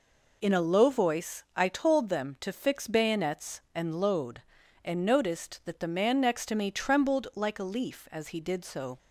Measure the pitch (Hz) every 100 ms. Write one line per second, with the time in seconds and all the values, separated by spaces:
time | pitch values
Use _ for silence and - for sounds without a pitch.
0 | _ _ _ _ 202 185 165 185 269 254
1 | 175 156 - - _ - 185 - 320 311
2 | 220 165 131 139 - - 277 277 - 220
3 | 220 214 151 156 - - _ 165 170 160
4 | 202 180 123 120 _ _ _ _ - 170
5 | 185 269 202 170 - - - 160 170 170
6 | 214 269 254 233 - 214 196 - - 277
7 | 277 269 226 - 208 208 190 220 208 -
8 | - 160 151 170 160 185 180 156 131 127
9 | _